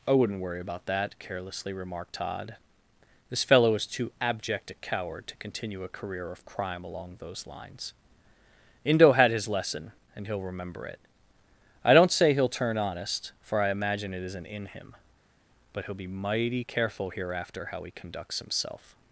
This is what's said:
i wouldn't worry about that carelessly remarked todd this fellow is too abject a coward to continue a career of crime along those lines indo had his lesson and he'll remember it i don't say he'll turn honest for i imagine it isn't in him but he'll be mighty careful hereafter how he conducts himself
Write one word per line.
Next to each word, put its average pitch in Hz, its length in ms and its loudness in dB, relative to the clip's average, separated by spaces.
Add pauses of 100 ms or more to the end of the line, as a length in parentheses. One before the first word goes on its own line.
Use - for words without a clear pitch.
i 135 60 6
wouldn't 110 260 4
worry 90 200 -4
about 90 280 -8
that 98 320 -2
carelessly 95 540 -8
remarked 90 420 -8
todd 95 420 -6 (720)
this 123 140 -4
fellow 117 320 8
is 104 100 -2
too - 360 -6
abject 113 500 -4
a - 40 -10
coward 87 520 -6
to - 80 -16
continue 104 480 -8
a 90 60 -8
career 90 420 -8
of - 140 -14
crime 90 400 -6
along 87 320 -10
those 85 280 -12
lines 95 480 -14 (920)
indo 156 260 10
had 123 200 8
his 110 180 -2
lesson 95 420 -4 (240)
and 101 100 -10
he'll 101 160 -4
remember 92 460 -8
it 87 140 -14 (840)
i 123 100 8
don't 170 200 10
say 156 200 6
he'll 135 140 4
turn 117 300 0
honest 98 560 -4 (100)
for - 160 0
i 101 120 2
imagine 101 420 -2
it 92 100 -6
isn't 92 220 -8
in 104 220 -10
him - 280 -16 (800)
but 101 100 -4
he'll 101 100 -8
be 95 120 -8
mighty 110 580 -2
careful 107 460 -2
hereafter 90 560 -6
how 90 160 -8
he 87 80 -10
conducts 85 480 -10
himself - 560 -8 (180)